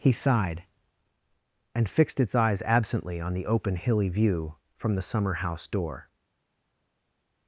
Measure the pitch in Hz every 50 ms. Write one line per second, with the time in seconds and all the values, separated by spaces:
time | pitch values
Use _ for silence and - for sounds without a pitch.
0 | - 135 120 - - 139 123 113 98 85 82 85 - _ _ _ _ _ _ _
1 | _ _ _ _ _ _ _ _ _ _ _ _ _ _ _ 120 113 - - -
2 | 156 - - - 127 - - 120 113 110 104 95 - - 113 120 113 - - 98
3 | - 87 87 85 82 90 90 92 - - 113 113 - 101 95 85 - 123 113 107
4 | 101 92 87 104 110 107 92 82 80 78 78 _ _ _ _ _ - 110 104 95
5 | - - - 110 101 98 90 82 90 87 85 82 - - - 101 87 78 67 -
6 | - _ _ _ _ _ _ _ _ _ _ _ _ _ _ _ _ _ _ _
7 | _ _ _ _ _ _ _ _ _